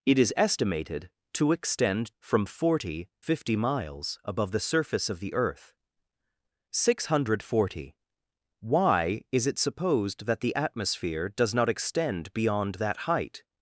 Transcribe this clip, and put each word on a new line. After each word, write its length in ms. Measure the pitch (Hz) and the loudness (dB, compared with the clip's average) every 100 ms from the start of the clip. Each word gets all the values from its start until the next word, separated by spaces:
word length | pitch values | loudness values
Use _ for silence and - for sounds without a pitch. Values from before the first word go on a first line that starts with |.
It 140 | - 135 | 4 6
is 160 | 113 | 4
estimated 760 | - 208 - 107 80 80 76 90 _ _ | 4 0 2 0 -2 -4 -6 -8 _ _
to 180 | - 151 | 0 2
extend 600 | 165 - - 117 98 117 _ | 2 -2 0 0 0 -4 _
from 280 | - 113 101 | 0 0 0
forty 640 | - 165 160 92 80 90 _ | 0 0 2 -2 -6 -10 _
fifty 360 | - 160 - | -2 -2 0
miles 640 | 107 120 139 78 73 - - | 0 2 0 -4 -8 -10 -8
above 260 | - 87 101 | -6 -2 -2
the 80 | 104 | -2
surface 480 | - 160 - 104 - | 0 0 0 -4 -4
of 120 | 87 | -6
the 160 | 95 | -4
earth. 400 | 85 110 71 - _ _ _ _ _ _ _ _ _ _ | -2 -2 -4 -20 _ _ _ _ _ _ _ _ _ _
Six 340 | - - 240 | 0 2 2
hundred 380 | - 151 120 107 | 2 0 2 0
forty. 520 | - 113 95 - 69 _ _ _ _ _ _ _ | 2 2 2 -2 -14 _ _ _ _ _ _ _
Why 640 | 110 151 190 95 85 110 _ | -2 2 4 4 2 -2 _
is 140 | 127 | 0
it 140 | 123 - | 0 0
supposed 680 | 143 - 185 131 101 - | -4 -2 0 2 0 -4
that 160 | 107 113 | -4 -2
the 140 | 123 | 0
atmosphere 720 | 139 151 117 98 - 87 78 92 | 0 -2 -4 -4 -4 -4 -2 -4
does 240 | 104 117 | 0 2
not 160 | 120 117 | 2 0
extend 640 | - - - 160 90 76 | 0 -2 -2 -2 -2 -4
beyond 420 | 113 110 104 101 | 0 0 2 -2
that 300 | 92 107 - | -2 -4 -2
height? 380 | - 165 80 - _ _ | -2 -2 -2 -12 _ _